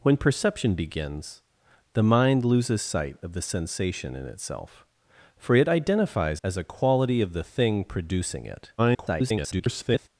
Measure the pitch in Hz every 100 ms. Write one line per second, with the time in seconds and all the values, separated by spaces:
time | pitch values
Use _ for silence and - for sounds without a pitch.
0 | 139 143 151 - 208 - 120 87 80 80
1 | 73 73 - - _ _ _ _ _ -
2 | 110 117 127 135 120 123 120 110 - 85
3 | 71 69 85 87 - 95 80 - 95 -
4 | 67 65 65 - - 58 - - _ _
5 | _ - - _ - 123 151 170 160 208
6 | 202 - 78 76 95 90 87 - 131 131
7 | 127 120 98 85 - - 117 104 95 98
8 | 82 90 87 67 55 50 - - 117 123
9 | - 82 127 107 71 95 120 - - 113
10 | _